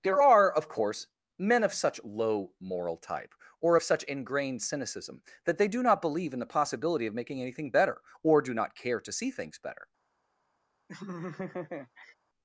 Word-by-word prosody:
There 190 +9 +4
are, 210 -9 +9
of 155 -1 -1
course, 105 -6 -3 0.3
men 235 +6 +4
of 200 - +2
such - - -1
low 110 -2 -3
moral 90 -3 -5
type, - - -9 0.3
or 170 +1 +5
of 165 - +7
such - - +1
ingrained 135 -2 -4
cynicism, - - -5 0.2
that 170 -1 +1
they 205 - +4
do 240 +5 -2
not 210 -5 +5
believe 160 -2 -3
in 125 - -6
the - - -5
possibility 150 -2 -1
of 105 - -9
making 130 +2 -7
anything 130 +3 -8
better, 195 - +3 0.2
or 155 -2 +7
do 130 - -6
not 110 - -3
care 125 -1 -3
to - - -13
see 255 +3 -2
things 270 - -10
better. - - -13
150 Hz, 170 wpm, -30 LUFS, 120-190 Hz, 0.3 s, are